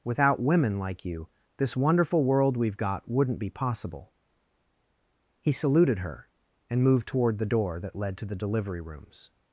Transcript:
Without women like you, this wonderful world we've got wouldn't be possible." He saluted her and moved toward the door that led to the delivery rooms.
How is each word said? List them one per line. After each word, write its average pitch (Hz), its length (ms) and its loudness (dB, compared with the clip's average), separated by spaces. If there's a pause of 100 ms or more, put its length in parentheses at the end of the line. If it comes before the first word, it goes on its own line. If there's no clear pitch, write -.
Without 139 360 2
women 123 400 2
like 95 260 -6
you, 82 240 -6 (280)
this 131 200 -2
wonderful 160 460 2
world 135 340 2
we've 113 200 0
got 98 320 -4
wouldn't 123 300 0
be 98 120 -4
possible." 101 640 -6 (1300)
He 147 120 0
saluted 139 460 2
her 78 300 -10 (420)
and 123 120 2
moved 131 240 4
toward 117 320 0
the 110 80 -2
door 98 340 0
that 95 140 -10
led 98 240 -4
to 110 60 -8
the 98 120 -6
delivery 101 440 -4
rooms. 78 500 -16 (220)